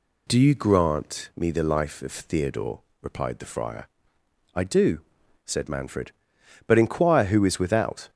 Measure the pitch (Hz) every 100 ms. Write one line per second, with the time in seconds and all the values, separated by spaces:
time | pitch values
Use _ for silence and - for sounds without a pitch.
0 | _ _ - 120 143 139 104 95 82 76
1 | - - - - 85 80 78 76 76 -
2 | 65 - - 82 69 55 57 53 _ _
3 | - - 65 60 - - 57 55 - _
4 | _ _ _ _ _ 87 92 190 190 80
5 | _ _ _ _ - 78 67 69 65 67
6 | 62 _ _ _ _ - - 113 113 -
7 | 175 156 90 107 98 - 90 110 - -
8 | -